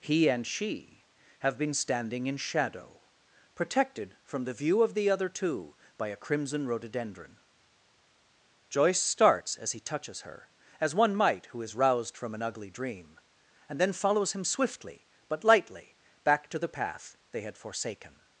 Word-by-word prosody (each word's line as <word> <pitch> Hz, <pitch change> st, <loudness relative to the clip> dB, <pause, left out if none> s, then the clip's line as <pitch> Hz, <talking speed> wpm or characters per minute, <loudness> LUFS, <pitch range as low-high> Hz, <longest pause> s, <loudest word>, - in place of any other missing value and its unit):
He 155 Hz, +1 st, +4 dB
and 120 Hz, -2 st, +2 dB
she 210 Hz, 0 st, -5 dB, 0.3 s
have 135 Hz, 0 st, 0 dB
been 150 Hz, -1 st, -1 dB
standing 125 Hz, -3 st, -1 dB
in 135 Hz, +1 st, -2 dB
shadow, -, -, -3 dB, 0.5 s
protected 270 Hz, 0 st, -1 dB
from 140 Hz, -5 st, -5 dB
the 130 Hz, -, -5 dB
view 165 Hz, -, +3 dB
of 220 Hz, -2 st, +3 dB
the 205 Hz, -1 st, +3 dB
other 190 Hz, -1 st, +1 dB
two 180 Hz, -, -4 dB, 0.2 s
by -, -, -4 dB
a 100 Hz, -1 st, -7 dB
crimson 145 Hz, -1 st, -2 dB
rhododendron. 115 Hz, -4 st, -6 dB, 1.3 s
Joyce -, -, +4 dB
starts -, -, +5 dB
as -, -, -2 dB
he -, -, -12 dB
touches -, -, -7 dB
her, -, -, -17 dB, 0.3 s
as 155 Hz, 0 st, 0 dB
one 220 Hz, -1 st, +5 dB
might 210 Hz, -, +3 dB
who 120 Hz, -3 st, -10 dB
is 110 Hz, -1 st, -9 dB
roused 125 Hz, -2 st, +2 dB
from 120 Hz, -3 st, -7 dB
an 110 Hz, -, -8 dB
ugly 110 Hz, -3 st, -6 dB
dream, 90 Hz, -9 st, -9 dB, 0.5 s
and 145 Hz, -, -7 dB
then 190 Hz, +2 st, +4 dB
follows 200 Hz, +2 st, +2 dB
him 195 Hz, -1 st, -6 dB
swiftly, 250 Hz, +7 st, -2 dB, 0.2 s
but 155 Hz, 0 st, -4 dB
lightly, 225 Hz, -3 st, +5 dB, 0.3 s
back 150 Hz, 0 st, +4 dB
to 160 Hz, -, -4 dB
the 170 Hz, -, -3 dB
path -, -, -6 dB, 0.2 s
they -, -, -5 dB
had -, -, -10 dB
forsaken. -, -, -8 dB
145 Hz, 165 wpm, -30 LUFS, 120-190 Hz, 1.3 s, starts